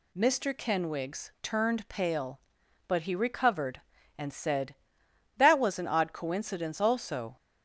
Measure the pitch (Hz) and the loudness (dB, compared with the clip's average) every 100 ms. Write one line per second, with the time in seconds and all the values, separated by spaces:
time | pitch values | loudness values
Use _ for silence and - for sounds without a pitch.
0 | _ 175 233 - 277 269 - 190 170 147 | _ 0 0 2 -4 -6 -2 -2 0 -2
1 | 135 - - _ - 220 226 226 - - | -4 -8 -16 _ -4 0 0 -2 -4 -2
2 | 175 160 131 139 _ _ _ _ - 175 | 0 0 -2 -10 _ _ _ _ -2 -2
3 | 160 180 240 - 254 180 135 - _ _ | 0 -2 -2 2 2 2 -4 -6 _ _
4 | _ - 143 - 160 139 135 - _ _ | _ -10 -8 -4 -2 -2 -2 -10 _ _
5 | _ _ _ - 277 294 226 185 170 160 | _ _ _ 6 6 8 2 0 0 2
6 | 160 - 165 185 220 175 160 156 208 247 | 2 -2 -4 -4 -4 -6 -6 2 2 2
7 | - 139 117 127 _ _ | -2 -6 -6 -12 _ _